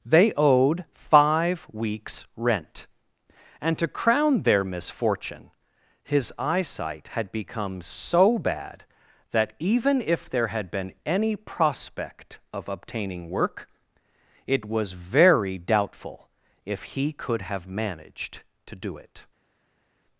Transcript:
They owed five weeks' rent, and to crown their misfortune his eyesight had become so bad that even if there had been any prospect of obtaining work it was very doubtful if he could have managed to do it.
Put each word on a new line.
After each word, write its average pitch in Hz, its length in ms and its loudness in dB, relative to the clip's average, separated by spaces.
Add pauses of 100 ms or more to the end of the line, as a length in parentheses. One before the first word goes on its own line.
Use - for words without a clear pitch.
They 165 300 6
owed 143 580 4
five 160 760 4
weeks' 107 540 -6 (100)
rent, 110 520 -2 (720)
and 160 180 0
to 165 100 -2
crown 269 540 2
their 104 220 4
misfortune 92 880 -4 (520)
his 143 340 -2
eyesight 120 720 -4
had 107 220 -4
become 98 500 -6
so 190 580 2
bad 76 440 -6 (460)
that 110 300 0
even 240 420 0
if 165 280 -2
there 120 180 0
had 98 240 -6
been 95 220 -4 (120)
any 214 300 0
prospect - 1040 -4 (120)
of 98 160 -6
obtaining 95 600 -6
work 120 400 -4 (800)
it 127 180 -2
was 107 280 -2
very 98 680 4
doubtful 101 680 -2 (360)
if 104 180 -6
he 143 300 -4
could 113 300 -4
have 95 240 -6
managed 95 760 -8 (220)
to - 100 -14
do 92 220 -8
it. - 280 -20 (960)